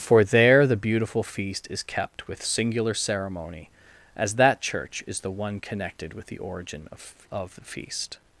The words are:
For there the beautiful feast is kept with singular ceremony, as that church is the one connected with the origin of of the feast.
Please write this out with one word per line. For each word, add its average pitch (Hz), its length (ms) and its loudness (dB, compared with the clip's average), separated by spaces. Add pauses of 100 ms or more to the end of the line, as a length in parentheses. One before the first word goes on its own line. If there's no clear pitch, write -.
For 110 220 8
there 123 420 8
the 127 120 2
beautiful 110 440 0
feast 98 480 -8
is - 140 -8
kept - 440 -8
with - 160 -10
singular 113 520 -2
ceremony, 87 720 -6 (480)
as 107 160 -2
that 127 260 4
church - 460 -8
is - 140 -8
the 95 100 -6
one 101 300 -6
connected 87 560 -10
with - 100 -14
the - 140 -14
origin 90 520 -12
of - 280 -20 (120)
of 95 220 -8
the - 100 -20
feast. - 540 -10 (240)